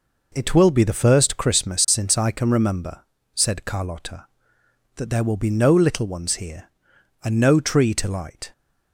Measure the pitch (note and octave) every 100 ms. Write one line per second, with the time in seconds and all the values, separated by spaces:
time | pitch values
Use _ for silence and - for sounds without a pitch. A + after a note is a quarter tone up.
0 | _ _ _ C3+ - D#3+ F#3 B2 G#2+ -
1 | A#2 C3+ C#3 - - - G2 F2+ - -
2 | G2 - A2 - A#2+ A#2+ A2 F#2 E2 -
3 | _ _ _ - - F2+ - G2 F#2 E2
4 | - E2+ - _ _ _ _ _ _ -
5 | A#2 A#2 A2+ G#2+ A2 G#2+ A#2+ F3 E3 -
6 | G#2+ F2 F2 - F2+ E2 - _ _ _
7 | _ _ A2 A2+ B2+ D3+ - D3 A#2+ G#2+
8 | G2+ G2 D#2+ _ - _ _ _ _